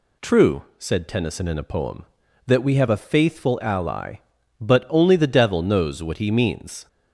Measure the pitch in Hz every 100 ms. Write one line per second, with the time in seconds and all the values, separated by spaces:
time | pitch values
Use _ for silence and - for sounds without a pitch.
0 | _ _ - 233 127 69 - _ - 95
1 | 85 104 80 - 87 76 71 87 65 50
2 | - _ _ _ - 127 135 135 127 104
3 | - 151 160 - 135 123 113 95 82 50
4 | 50 - _ _ _ _ 107 123 - 160
5 | 175 185 147 131 113 87 90 101 78 69
6 | 80 80 104 113 113 - - - - _
7 | _